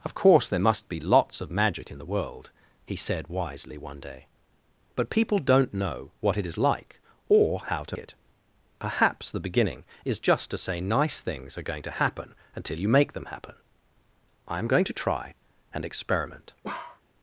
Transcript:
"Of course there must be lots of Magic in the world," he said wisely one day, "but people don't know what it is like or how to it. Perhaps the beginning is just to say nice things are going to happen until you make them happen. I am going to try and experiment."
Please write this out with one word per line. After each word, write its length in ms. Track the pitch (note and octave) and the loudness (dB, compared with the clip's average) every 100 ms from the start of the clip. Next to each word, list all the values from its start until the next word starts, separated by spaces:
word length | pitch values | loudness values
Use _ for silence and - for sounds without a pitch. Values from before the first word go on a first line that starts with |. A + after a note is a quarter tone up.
"Of 100 | - | -8
course 340 | - F#3+ D#3+ - | 4 8 8 6
there 100 | F2+ | 4
must 300 | G#2 - - | 4 2 -4
be 100 | E2 | -6
lots 420 | D#2 B2+ - - | 4 4 4 -8
of 100 | D#2 | -4
Magic 400 | F2+ G#2+ E2+ - | 0 0 0 -10
in 80 | C#2 | -12
the 100 | D2+ | -4
world," 400 | G2+ C#2 C2 - _ _ _ - | -2 -2 -8 -18 _ _ _ -8
he 80 | |
said 320 | F#2+ - F2 E2 | -6 -2 -4 -4
wisely 500 | F2+ E2 C#2+ - D2 | -4 -4 -6 -10 -10
one 220 | D2 C#2+ | -10 -10
day, 260 | C#2 C2 - _ _ _ _ _ _ | -12 -14 -18 _ _ _ _ _ _
"but 160 | - A#2+ | -4 0
people 260 | A3 A3+ G3+ | 2 2 0
don't 380 | C3+ C3 C3+ | 4 4 4
know 340 | G2 F#2+ B1+ C#2 _ | 0 -2 -4 -10 _
what 160 | G#2 G2 | 0 0
it 80 | |
is 120 | F2+ D#2 | -2 0
like 420 | C#3 - - - _ _ _ | 0 0 -6 -20 _ _ _
or 300 | G#3 E2+ F#2 - | 4 6 0 -2
how 160 | D#2+ | -4
to 140 | D2 - | -4 -8
it. 160 | - - _ _ _ _ _ _ | -10 -20 _ _ _ _ _ _
Perhaps 520 | G#2+ - G#3 - - | -6 0 0 0 -6
the 80 | G2+ | -4
beginning 460 | F2+ G#2 G2+ B1+ - - | 0 2 0 -2 -16 -10
is 160 | C#3 A2+ | -6 -2
just 300 | - D#3 - | 2 2 0
to 80 | - | -6
say 240 | - F2 | -4 -4
nice 400 | F#2 A#2 D#3 - | 0 2 2 -2
things 360 | - C#2+ C2 - | -4 -6 -8 -8
are 100 | E2 | -6
going 160 | D2+ | -6
to 140 | D#2+ - | -8 0
happen 380 | C#3+ - - - _ | 0 -2 -12 -16 _
until 260 | - - E2 | -10 -6 -2
you 100 | G2+ | 4
make 240 | C3 C#3+ | 4 4
them 120 | F#2 C#2+ | -2 -10
happen. 300 | - - - _ _ _ _ _ _ _ _ - | -12 -14 -20 _ _ _ _ _ _ _ _ -8
I 120 | F2 | -4
am 100 | A2+ | 2
going 160 | C3 | 2
to 100 | F#3+ | 2
try 420 | - - C#2 B1 - _ _ _ | -2 -2 -2 -6 -16 _ _ _
and 120 | D#2+ E2 | -8 -6
experiment." 680 | - - F2 C#2+ C2 - _ - - - - _ _ | -8 -2 -2 -2 -10 -20 _ -10 -10 -12 -18 _ _